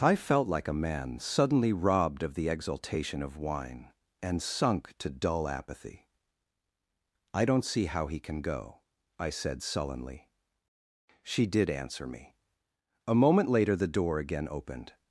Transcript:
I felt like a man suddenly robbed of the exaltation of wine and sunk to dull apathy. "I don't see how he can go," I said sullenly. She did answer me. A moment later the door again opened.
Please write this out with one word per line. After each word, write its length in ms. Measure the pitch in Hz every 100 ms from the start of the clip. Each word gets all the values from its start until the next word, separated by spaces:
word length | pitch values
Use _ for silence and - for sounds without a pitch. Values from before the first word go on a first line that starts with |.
I 120 | 151
felt 320 | 196 - 143 120
like 200 | 78 -
a 60 |
man 460 | 76 80 76 65 62
suddenly 520 | - - 139 139 117
robbed 520 | 95 95 95 80 69
of 100 | 78
the 160 | 69 80
exaltation 720 | 82 - 71 - 80 71 73
of 160 | 69 71
wine 560 | 76 73 64 62 64 _ _ _
and 220 | 92 87
sunk 540 | - - 135 92 - _
to 140 | -
dull 360 | 67 90 82 73
apathy. 600 | 67 - - 50 - _ _ _ _ _ _ _ _ _ _ _ _ _
"I 100 | 95
don't 180 | 117 131
see 220 | - 123
how 220 | 87 82 76
he 120 | 78
can 220 | - 78
go," 400 | 78 69 50 - _ _ _ -
I 100 | 82
said 320 | - - 65
sullenly. 680 | - - 71 64 64 67 _ _ _ _ _ _ _ _ _ _
She 240 | - -
did 240 | 107 104 90
answer 380 | 69 65 - 65
me. 280 | 62 - _ _ _ _ _ _ _
A 80 | -
moment 360 | 117 139 185 190
later 260 | 120 104
the 120 | 95 92
door 300 | 87 85 78
again 300 | 73 76 76
opened. 440 | 73 - 64 62 _ _